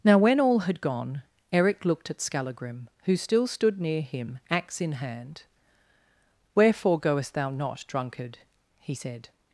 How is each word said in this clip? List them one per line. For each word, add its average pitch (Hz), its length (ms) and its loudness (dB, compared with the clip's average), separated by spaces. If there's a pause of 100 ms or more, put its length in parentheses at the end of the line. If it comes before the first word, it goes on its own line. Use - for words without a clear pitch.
Now 208 140 8
when 233 220 6
all 247 200 4
had 175 220 -4
gone, 131 420 -4 (280)
Eric 180 340 2
looked 170 240 0
at 160 120 -10
Skallagrim, 123 680 -8 (140)
who 185 120 2
still 226 300 2
stood 214 340 0
near 156 220 -2
him, 127 380 -8 (100)
axe - 320 -4
in 165 120 -4
hand. 127 500 -10 (1120)
"Wherefore 208 440 4
goest 143 340 -2
thou 139 160 -4
not, 135 380 -8
drunkard?" 123 520 -8 (400)
he 147 160 -8
said. 120 360 -12 (240)